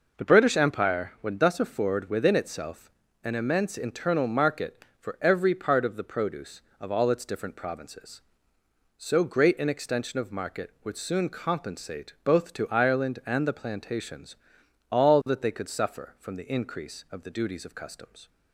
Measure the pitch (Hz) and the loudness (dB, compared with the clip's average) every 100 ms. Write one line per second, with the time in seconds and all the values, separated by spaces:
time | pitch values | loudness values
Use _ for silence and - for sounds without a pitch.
0 | _ _ - 190 240 160 147 - 101 90 | _ _ 8 8 8 4 2 2 0 0
1 | 90 - 107 101 170 - 220 - 101 98 | -4 -8 -8 2 2 2 -4 0 0 0
2 | 92 107 151 190 95 - 80 - - _ | 0 2 4 2 -2 -8 -8 -10 -20 _
3 | _ _ 117 117 120 175 202 - 117 - | _ _ -6 -4 -2 -2 -2 -6 -8 -4
4 | 170 165 123 117 151 - 92 _ - _ | 0 0 2 2 0 0 -8 _ -20 _
5 | - - 170 185 185 180 - 135 120 104 | -12 0 2 4 2 0 2 2 2 -6
6 | 101 - 104 73 - - _ _ 101 101 | -8 -2 -2 -4 -14 -20 _ _ -4 0
7 | 120 120 - 101 98 - 87 82 71 - | 2 0 -4 -8 -8 -8 -10 -10 -14 -18
8 | - - _ _ _ _ _ _ _ _ | -20 -20 _ _ _ _ _ _ _ _
9 | - 156 160 131 156 170 147 143 - 120 | 0 0 2 4 4 4 -2 -4 -4 -4
10 | - 131 107 98 90 - 87 _ 110 - | -2 -6 -6 -6 -8 -8 -12 _ -10 -10
11 | - 180 175 - - 170 104 85 - 78 | -4 -2 -2 -4 -4 -4 -4 -10 -10 -12
12 | - _ 139 170 170 - 107 113 127 131 | -12 _ 4 4 2 -6 0 2 4 2
13 | 131 123 - 127 147 135 117 104 - 117 | -2 -6 -2 0 0 -2 -8 -8 -6 -8
14 | - 69 69 - _ _ _ _ _ 120 | -6 -14 -16 -20 _ _ _ _ _ 4
15 | 143 151 131 131 113 - 92 - 107 - | 6 6 4 -2 -2 -4 -8 -2 -2 -4
16 | - _ - 92 87 135 110 - 73 - | -16 _ -12 -10 -4 -4 -4 -8 -12 -16
17 | - 92 92 101 110 90 - - 82 - | -14 -14 -10 -4 -4 -4 -12 -14 -14 -14
18 | - - - _ _ | -20 -20 -20 _ _